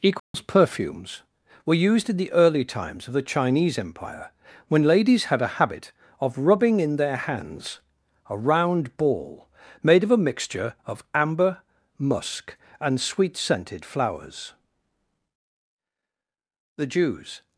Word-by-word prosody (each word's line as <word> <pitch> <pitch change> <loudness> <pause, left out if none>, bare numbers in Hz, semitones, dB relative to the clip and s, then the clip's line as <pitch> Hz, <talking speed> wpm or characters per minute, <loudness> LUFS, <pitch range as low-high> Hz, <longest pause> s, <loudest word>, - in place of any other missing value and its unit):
Equals 195 -1 0
Perfumes - - 0 0.4
were 160 - +3
used 205 +6 +2
in 215 - -1
the 185 0 -4
early 165 -6 +5
times 130 - -9
of 120 - -12
the 140 - +1
Chinese 145 +4 0
Empire, 90 -8 -10 0.4
when 155 -1 +3
ladies 210 +9 +5
had - - 0
a - - -3
habit - - -1 0.3
of 130 -1 -3
rubbing 210 - +4
in 150 -4 0
their 145 -2 -1
hands - - -8 0.5
a 100 - -7
round 160 +2 +1
ball 145 -5 -2 0.4
made 165 +5 +7
of 215 - -1
a 245 - +6
mixture 145 - -3
of - - -10
amber, 160 +5 +1 0.4
musk, 140 -1 -4 0.2
and 135 -4 -1
sweet 190 +7 -1
scented - - -3
flowers. - - -6 2.2
The 145 - -3
Jews 175 +7 -3
160 Hz, 130 wpm, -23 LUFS, 140-185 Hz, 2.2 s, made